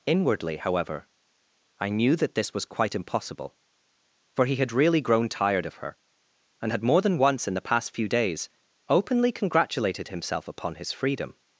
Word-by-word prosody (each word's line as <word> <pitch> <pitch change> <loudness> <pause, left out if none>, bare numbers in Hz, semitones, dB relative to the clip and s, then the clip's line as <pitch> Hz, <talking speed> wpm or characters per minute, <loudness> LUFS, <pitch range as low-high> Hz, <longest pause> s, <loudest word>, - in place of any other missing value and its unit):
Inwardly, 140 - +1
however, 90 0 -3 0.7
I 100 - -2
knew 115 +8 +3
that - - -1
this - - -1
was - - -3
quite - - -1
impossible, - - -6 0.8
for 130 - +3
he 135 +1 -1
had 130 -3 0
really 155 +6 +4
grown 115 -2 +3
tired 100 -4 +1
of 85 - -9
her, - - -10 0.6
and 110 - -2
had 115 -1 -3
more 160 +10 +5
than 195 -5 +2
once 135 -4 +3
in 95 - -1
the 95 - -5
past 120 0 +1
few 110 -2 -2
days 110 -10 0 0.4
openly 245 +4 +3
congratulated 165 - 0
himself 85 -3 -5
upon - - -7
his - - -5
freedom. 135 0 -3
120 Hz, 170 wpm, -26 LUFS, 100-160 Hz, 0.8 s, more